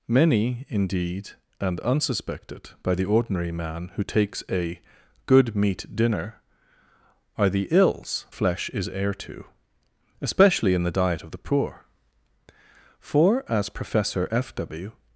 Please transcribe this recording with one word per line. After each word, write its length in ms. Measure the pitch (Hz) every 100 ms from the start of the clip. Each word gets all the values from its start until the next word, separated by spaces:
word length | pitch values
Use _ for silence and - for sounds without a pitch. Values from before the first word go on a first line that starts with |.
| -
Many, 580 | 120 165 113 117 123 135
indeed, 640 | 110 95 92 87 92 101 - _ _
and 200 | 98 87
unsuspected 880 | - 143 - 113 - 76 - 87 - -
by 120 | -
the 100 | 90
ordinary 460 | 92 110 120 92 85
man 380 | 85 80 80 87
who 80 | -
takes 400 | 98 110 104 - -
a 320 | 92 85 87 _ - _ _
"good 300 | - 131 123
meat 400 | 104 101 92 -
dinner," 460 | 110 117 95 98 - _ _ _ _ _ _ _ _ _ -
are 120 | 101
the 180 | 98 98
ills 540 | 170 170 - - - -
flesh 400 | - 95 87 -
is 180 | 104 92
heir 240 | 95 101
to, 300 | 95 - - - _ _ _ _ _ _ _
especially 540 | 143 - 190 - 104
in 80 | 90
the 80 | 87
diet 320 | 92 92 85
of 80 | 82
the 80 | -
poor; 460 | - 143 87 - _ _ _ _ _ _ _ _ _ - _ _
for, 460 | - 147 175 247 -
as 220 | 113 101
Professor 580 | - 104 110 101 92 -
F. 240 | 113 -
W. 380 | - 85 80 101 - _